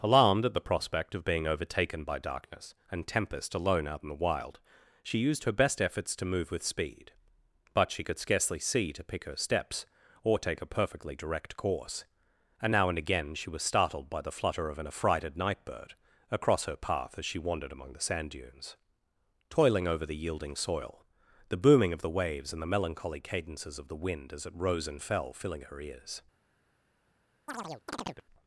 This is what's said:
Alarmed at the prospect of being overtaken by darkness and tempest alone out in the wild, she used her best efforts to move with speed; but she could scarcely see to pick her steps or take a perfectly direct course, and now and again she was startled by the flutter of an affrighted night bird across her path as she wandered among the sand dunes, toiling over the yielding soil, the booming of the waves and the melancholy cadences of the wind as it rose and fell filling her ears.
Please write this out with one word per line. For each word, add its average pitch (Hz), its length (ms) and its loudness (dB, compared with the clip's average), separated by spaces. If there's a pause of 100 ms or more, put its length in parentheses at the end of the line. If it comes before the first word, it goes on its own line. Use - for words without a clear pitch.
Alarmed 110 420 8
at 101 100 0
the 87 60 2
prospect - 520 -2
of 90 120 -6
being 82 200 2
overtaken 80 580 0
by 73 140 -4
darkness - 560 -8 (160)
and 85 160 -4
tempest - 480 -4
alone 87 340 2
out 76 140 -6
in 76 80 -10
the 73 60 -6
wild, 76 440 -2 (440)
she - 160 0
used 143 240 2
her 120 80 0
best 131 280 4
efforts 95 360 -2
to 95 100 -4
move 90 240 0
with 87 140 -4
speed; - 480 -6 (640)
but 95 160 4
she - 120 -6
could - 140 -4
scarcely - 400 2
see 95 360 0
to - 100 -12
pick - 220 -8
her 71 100 -8
steps - 500 -2 (380)
or 110 160 4
take 82 200 -2
a - 120 -8
perfectly 87 440 -2
direct 78 400 -6
course, - 500 -2 (540)
and 110 140 2
now 101 160 6
and 87 100 2
again 80 380 0
she - 140 -8
was 80 120 -6
startled 78 480 2
by 78 120 -4
the 76 100 -6
flutter 82 380 -2
of 73 100 -8
an 76 80 -6
affrighted 78 480 2
night 92 300 -2
bird - 300 -12 (360)
across 107 320 4
her 73 140 -4
path 69 420 -4
as 80 60 -8
she - 120 -4
wandered 78 360 -4
among 67 180 -14
the - 80 -16
sand 78 320 -2
dunes, 64 460 -16 (720)
toiling 113 360 6
over 82 200 2
the 78 100 -6
yielding 76 400 -4
soil, - 480 -4 (460)
the 92 120 -2
booming 123 300 10
of 82 100 -4
the 82 140 -2
waves 78 380 -2
and 80 80 -6
the 82 120 0
melancholy 82 460 -2
cadences 78 580 -8
of 71 120 -14
the 80 100 -8
wind 78 320 -4
as 76 140 -10
it 85 100 -10
rose 85 320 0
and 73 140 -8
fell 71 320 -4
filling 80 300 -6
her 71 180 -12
ears. 67 400 -10 (2250)